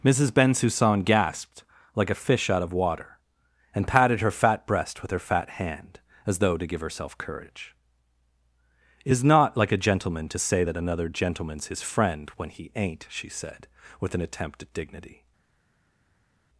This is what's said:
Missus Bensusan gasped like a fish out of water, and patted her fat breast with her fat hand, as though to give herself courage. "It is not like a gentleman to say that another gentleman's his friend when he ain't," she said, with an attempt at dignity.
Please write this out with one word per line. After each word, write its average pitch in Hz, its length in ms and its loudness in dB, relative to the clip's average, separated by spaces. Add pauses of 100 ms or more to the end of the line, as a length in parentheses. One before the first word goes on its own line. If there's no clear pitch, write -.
Missus 135 280 4
Bensusan 120 720 4
gasped 101 580 0 (300)
like 104 160 0
a 101 60 0
fish - 340 0
out 92 140 2
of 87 100 -6
water, 90 460 -4 (560)
and 104 120 0
patted 123 340 4
her 107 100 2
fat 110 340 2
breast - 380 -2
with - 80 -8
her 92 80 -2
fat - 320 -2
hand, - 480 -8 (260)
as 92 140 -2
though 92 180 2
to 85 80 -4
give 80 160 -6
herself 78 380 -8
courage. - 560 -12 (1300)
"It 135 100 4
is 127 140 4
not 151 320 6
like 107 140 4
a 98 120 2
gentleman 87 460 0
to - 100 -8
say 90 260 2
that 85 140 -2
another 85 320 -2
gentleman's 80 600 -4
his - 140 -10
friend 80 480 -2
when - 200 -10
he 80 240 -16
ain't," 92 340 -4
she - 200 -12
said, - 400 -14 (320)
with 95 140 -4
an 87 60 -2
attempt 80 420 -8
at - 100 -18
dignity. - 540 -14 (1300)